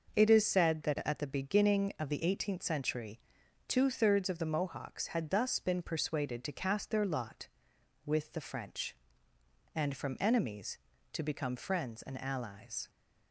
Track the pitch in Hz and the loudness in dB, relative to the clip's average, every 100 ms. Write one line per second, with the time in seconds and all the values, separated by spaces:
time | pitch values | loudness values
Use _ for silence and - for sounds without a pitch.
0 | - - 214 220 - 190 165 160 151 143 | -2 4 8 8 6 4 4 2 0 0
1 | - 147 143 135 139 202 208 202 196 - | -2 -2 -2 -2 2 4 6 4 0 -2
2 | 143 147 170 196 - 180 - 151 - 123 | -2 0 0 0 -2 -4 -2 -2 -2 -4
3 | 110 110 _ _ _ _ - 254 269 - | -8 -12 _ _ _ _ 0 2 2 4
4 | 214 202 185 170 160 156 185 - - - | 4 4 2 -2 0 0 -2 -6 -10 -10
5 | - 165 160 196 247 - - 190 - 160 | -4 -4 0 0 0 -2 0 -2 -2 -4
6 | - 151 143 120 135 - 190 202 - 214 | -2 -2 -2 -4 -6 -4 -2 -2 0 0
7 | 208 143 113 - - _ _ _ _ _ | 2 0 -4 -10 -18 _ _ _ _ _
8 | 143 156 - 160 - 123 101 - - - | -2 -2 0 -8 -6 -8 -8 -8 -8 -10
9 | _ _ _ _ _ _ _ 165 143 139 | _ _ _ _ _ _ _ -2 -2 -2
10 | 139 131 214 240 131 104 - - _ _ | -4 0 2 2 0 -4 -10 -12 _ _
11 | _ - 151 143 131 123 - 185 127 110 | _ -6 -4 -2 -4 -4 -2 -2 -2 -8
12 | - 139 135 135 113 98 101 - - _ | -8 -6 -4 -4 -6 -10 -12 -10 -10 _
13 | _ _ _ | _ _ _